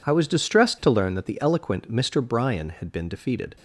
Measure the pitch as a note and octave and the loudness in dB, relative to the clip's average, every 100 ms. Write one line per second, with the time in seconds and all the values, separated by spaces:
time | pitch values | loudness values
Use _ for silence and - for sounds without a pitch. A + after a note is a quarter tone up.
0 | - D#3+ D3+ E3 - G#3+ A#3 - D3+ G#2+ | 2 0 2 0 4 4 4 2 2 4
1 | F#2 F#2 - G2+ D3 E3+ - F#2 - A2+ | 2 -2 -4 -2 0 0 -2 -4 -2 -2
2 | B2+ D3+ B2 A#2 C3 F#2+ D#2 - E2+ E2+ | 0 -2 0 0 0 -2 -6 -8 -8 -6
3 | E2+ - - A#2 F#2 - | -6 -6 -4 -2 -4 -10